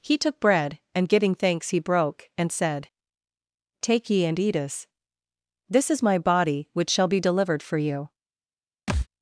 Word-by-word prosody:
He 300 0 +1
took 300 -2 -1
bread, 165 -8 +2
and 180 0 0
giving 210 -3 +4
thanks, 180 -2 0
He 180 -4 +1
broke, 170 -3 -1
and 170 -1 -1
said:" 150 -5 -2 0.9
Take 230 0 +1
ye 195 -4 +3
and 165 0 -2
eat; 210 +2 0
us 140 -3 -5 0.8
this 260 +5 +3
is 295 -6 0
My 200 -4 +4
body 165 -4 +1
which 175 -2 -1
shall 190 -1 +4
be 195 +1 +1
delivered 180 -4 0
for 165 - -4
you. 150 -1 -3
180 Hz, 165 wpm, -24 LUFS, 155-205 Hz, 0.9 s, giving